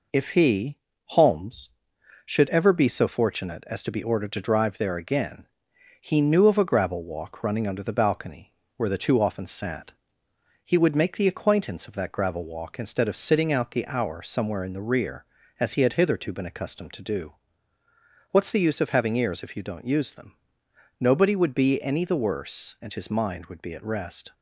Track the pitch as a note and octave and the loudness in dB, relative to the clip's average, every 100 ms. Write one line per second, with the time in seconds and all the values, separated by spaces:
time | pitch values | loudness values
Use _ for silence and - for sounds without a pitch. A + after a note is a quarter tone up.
0 | _ C3+ - F3+ D#3 G2 B2+ - _ _ | _ -2 2 4 6 4 -2 -10 _ _
1 | _ - D3 D#2+ G2 - - _ _ _ | _ 6 6 6 -8 -10 -14 _ _ _
2 | _ - - - C#3+ E3 G3 F3 B2+ - | _ -20 -4 2 4 4 4 4 2 2
3 | A2 - A2 - F#2 E2 - G#2 - G#2+ | 0 2 0 0 -8 -10 -8 -6 -4 -6
4 | A2+ A2 G2+ G#2+ F#2 G#2+ A2 - G2+ F2 | -2 -2 -2 -6 0 2 2 -2 -4 -4
5 | E2 C#3+ F2+ - - _ _ _ _ _ | -2 -4 -4 -10 -20 _ _ _ _ _
6 | - D3+ D3 E3 G#3+ G3+ F#3 A#2 F#2 F2+ | 0 2 4 6 6 4 2 2 2 -4
7 | E2+ D#2 E2+ - G#2+ G#2+ G#2 F#2+ G2+ G#2+ | -8 -8 -10 -6 -2 -2 -2 -4 -4 0
8 | G#2+ F#2+ - - - _ _ _ A2 F#2+ | 0 0 -10 -16 -20 _ _ _ -2 -2
9 | - B2+ G#2 - F#2 - F#2+ D#2 - _ | 2 2 2 -2 -6 -6 -6 -8 -14 _
10 | _ _ _ _ _ _ _ F3 E3 D3 | _ _ _ _ _ _ _ 2 4 2
11 | F3 - G3 - G#3+ G#3 - F2 - G2 | 0 2 -2 2 2 2 0 -10 -8 -6
12 | F2+ - F#2+ E2+ E2 E2 E2 - A2+ - | -6 -2 -2 -2 -8 -10 -10 -8 -6 -2
13 | A2 - - D#3 D#3+ C#3 A#2 B2 - C3 | -2 0 2 2 2 0 0 -4 -4 -4
14 | G#2 E2 - - G#2+ G#2 F#2 F#2+ A2 B2+ | -4 -6 -6 -2 -2 -4 -6 -6 -2 -2
15 | F2 C2 _ _ _ _ A2 - B2+ - | -2 -8 _ _ _ _ -2 2 2 4
16 | E3+ A2 - F#2+ F2 - F2+ - D#2+ - | 2 0 -4 -8 -10 -8 -10 -8 -14 -12
17 | F#2+ G#2 D#2+ _ _ _ _ _ _ _ | -4 -4 -4 _ _ _ _ _ _ _
18 | _ _ _ G3 - A3 E3+ C#3 D3+ B2+ | _ _ _ 2 4 2 2 0 2 2
19 | A2+ A#2 A2+ E2+ A2 - G2 F2 A#2+ D3 | 2 0 0 -4 -8 -10 -10 -8 -2 -2
20 | C3+ - - _ _ _ _ _ _ _ | -2 -10 -20 _ _ _ _ _ _ _
21 | B2 C#3 G3 G3+ E3 C3 C3+ C3+ C#3 D3 | 2 6 4 4 0 2 2 2 0 -2
22 | F3 E3+ A2 C#2+ - - - - G#2+ - | 0 0 0 -2 -6 -8 -8 -10 -10 -8
23 | - G#2+ G#2+ F2 - F2 F2 E2 G#2+ G#2+ | -4 -2 -2 -4 -12 -12 -12 -10 -6 -6
24 | - - - _ | -6 -12 -14 _